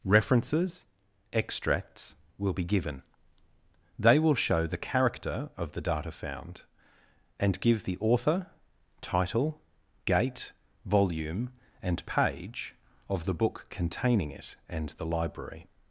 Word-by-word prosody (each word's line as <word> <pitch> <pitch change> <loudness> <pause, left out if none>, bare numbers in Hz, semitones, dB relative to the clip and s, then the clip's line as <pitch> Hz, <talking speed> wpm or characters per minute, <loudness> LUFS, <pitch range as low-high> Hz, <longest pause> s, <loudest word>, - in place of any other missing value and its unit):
References, 130 - +4 0.5
extracts, 110 0 0 0.2
will 100 -2 0
be 90 - -2
given; 85 -7 -1 1.0
they 115 +5 +8
will 155 0 +5
show 85 - +3
the 80 - -3
character 130 +2 0
of 85 -4 -5
the - - -5
data 80 -2 -2
found 75 - -9 0.8
and 95 -2 +2
give 115 -1 +3
the 90 -1 -3
author, 150 - +2 0.5
title, 115 - 0 0.4
gate, 125 +1 +1 0.3
volume 95 +3 +1 0.3
and 90 -2 -1
page - - -1 0.3
of 95 -4 -2
the 95 - 0
book 80 - -1
containing 90 - +1
it 70 - -10
and 80 -1 -5
the 80 - -8
library. 85 -1 -4
100 Hz, 115 wpm, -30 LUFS, 85-125 Hz, 1.0 s, they